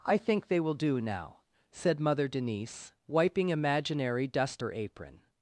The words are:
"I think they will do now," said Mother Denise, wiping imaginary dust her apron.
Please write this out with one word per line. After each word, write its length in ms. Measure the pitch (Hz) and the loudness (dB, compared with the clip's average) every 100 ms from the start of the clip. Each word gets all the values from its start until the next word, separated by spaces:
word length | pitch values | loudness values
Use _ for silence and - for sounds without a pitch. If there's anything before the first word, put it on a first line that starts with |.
"I 140 | - 208 | 2 2
think 300 | - 208 - | 2 0 2
they 120 | 175 | 0
will 140 | 160 | 0
do 260 | 147 151 131 | 0 0 0
now," 420 | 113 95 78 - _ _ _ | 0 -4 -8 -16 _ _ _
said 280 | - 175 156 | -2 0 2
Mother 280 | 151 147 139 | 2 2 0
Denise, 640 | 131 120 104 113 - - _ | -2 -2 -4 -6 -12 -18 _
wiping 440 | - 156 180 - 185 | -2 2 2 2 0
imaginary 760 | 156 147 143 147 147 127 120 | 2 2 0 0 -2 0 0
dust 380 | 135 139 131 - | 0 0 -2 -2
her 80 | 117 | -6
apron. 480 | 110 104 - 71 76 _ _ | -4 -8 -8 -16 -16 _ _